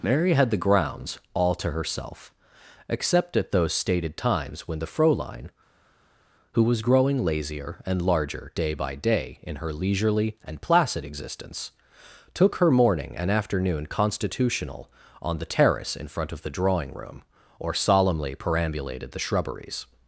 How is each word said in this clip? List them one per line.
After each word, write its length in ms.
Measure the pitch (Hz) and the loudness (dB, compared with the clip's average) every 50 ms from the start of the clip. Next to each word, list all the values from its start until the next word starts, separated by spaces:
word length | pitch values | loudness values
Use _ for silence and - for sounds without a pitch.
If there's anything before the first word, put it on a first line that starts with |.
| - | 2
Mary 300 | 95 123 151 175 185 165 | 2 2 2 2 2 4
had 160 | 131 135 117 | 4 4 4
the 80 | 110 | 2
grounds 600 | 90 85 98 101 98 78 67 62 - 64 - - - _ _ _ | 0 4 4 4 4 4 0 -4 -8 -10 -10 -12 -14 _ _ _
all 180 | 92 90 90 87 | 0 2 2 2
to 160 | - - 87 | 0 -2 -4
herself, 640 | 73 80 78 - - - 64 60 - - - - _ _ _ _ _ - - - - - - - | -2 -2 -4 -4 -6 -6 -8 -10 -12 -16 -20 -20 _ _ _ _ _ -20 -20 -20 -20 -20 -6 -6
except 480 | 107 - - - - - - - - | -6 -4 -2 2 2 2 2 2 -2
at 140 | 113 95 - | -2 0 2
those 220 | - 95 82 80 - | 2 2 2 2 0
stated 440 | - - - 92 90 82 80 - | -2 0 0 0 0 0 -4 -6
times 500 | - - 123 104 80 69 - 69 - - | -2 0 0 0 0 -2 -6 -10 -12 -8
when 120 | - 80 78 | -6 -4 -4
the 80 | 80 | -6
Fräulein, 640 | - - - 156 160 135 - 69 - 113 - 123 - _ _ _ _ _ _ _ _ _ _ _ _ _ _ _ _ _ _ _ _ | -6 0 2 4 4 4 2 -2 -8 -10 -12 -12 -14 _ _ _ _ _ _ _ _ _ _ _ _ _ _ _ _ _ _ _ _
who 120 | _ 117 113 | _ 2 4
was 180 | 117 120 110 | 4 2 0
growing 420 | 107 120 127 131 131 139 139 135 104 | 2 4 4 4 4 2 2 0 0
lazier 580 | 85 80 78 73 73 76 73 71 - - - - | 0 0 0 -2 -4 -6 -6 -6 -8 -10 -8 -4
and 160 | 95 92 92 | -2 0 2
larger 500 | 87 92 87 80 76 73 - 65 - - _ | 2 2 2 2 0 -2 -6 -10 -10 -6 _
day 180 | - 82 78 76 | -2 -2 -2 -2
by 220 | - 73 67 69 | -2 -4 -6 -6
day 420 | 69 - 113 113 85 67 62 - _ - | -2 0 2 2 2 0 -6 -12 _ -10
in 140 | - 82 | -8 -8
her 140 | - 82 80 | -6 -4 -6
leisurely 680 | 76 76 90 98 101 92 107 107 107 107 107 110 107 _ - | -4 -2 0 0 0 2 2 2 2 2 0 -2 -4 _ -12
and 180 | - 80 73 | -12 -12 -10
placid 420 | - - 165 175 156 - - 160 - | -2 2 4 4 4 2 -2 -6 -6
existence, 680 | 73 73 143 147 - - - - - - - - - _ _ _ _ _ - - - - - _ _ _ | -8 -10 -10 -10 -10 -12 -12 -14 -12 -12 -12 -12 -14 _ _ _ _ _ -20 -20 -20 -20 -20 _ _ _
took 220 | - 185 202 - | 4 4 4 4
her 160 | - 180 170 | 4 4 6
morning 420 | 131 123 123 110 92 76 69 67 - | 6 6 6 6 4 2 -2 -6 -6
and 140 | - 90 90 | -4 0 0
afternoon 560 | 104 110 101 - 104 95 92 92 82 76 78 | 0 0 0 0 0 0 2 0 0 -2 -4
constitutional 1040 | - - - 104 107 - - - 92 - - 127 120 - - 85 69 62 - - _ _ _ - - - - | -4 0 0 0 0 2 -2 -4 -4 0 0 0 0 0 -2 -6 -6 -8 -10 -14 _ _ _ -20 -20 -18 -6
on 160 | - 82 85 | -4 -2 -2
the 80 | 76 - | -2 -4
terrace 500 | - - - 151 107 82 - - - - | -4 2 4 4 4 4 2 -4 -8 -8
in 120 | - 73 | -8 -10
front 240 | 76 - 85 80 - | -8 -4 -4 -4 -4
of 100 | - 76 | -6 -8
the 80 | - 78 | -8 -8
drawing 420 | - - 92 95 95 87 71 67 | -2 0 2 2 2 2 -2 -4
room, 300 | - - 55 - - 67 - _ _ _ _ _ _ _ | -8 -10 -12 -12 -14 -16 -20 _ _ _ _ _ _ _
or 140 | - 82 82 | -4 -4 -2
solemnly 600 | - - - 98 95 95 95 85 78 73 67 69 | 0 2 4 6 6 6 4 2 0 -2 -4 -6
perambulated 800 | - - 85 82 82 85 80 76 76 69 67 64 64 - - | -4 -2 0 0 2 0 0 -2 -4 -6 -6 -6 -8 -10 -10
the 80 | - 90 | -8 -8
shrubberies. 680 | - - 107 92 82 - 60 50 50 - - - - _ _ _ _ | -4 0 0 0 0 -2 -6 -8 -10 -12 -12 -12 -14 _ _ _ _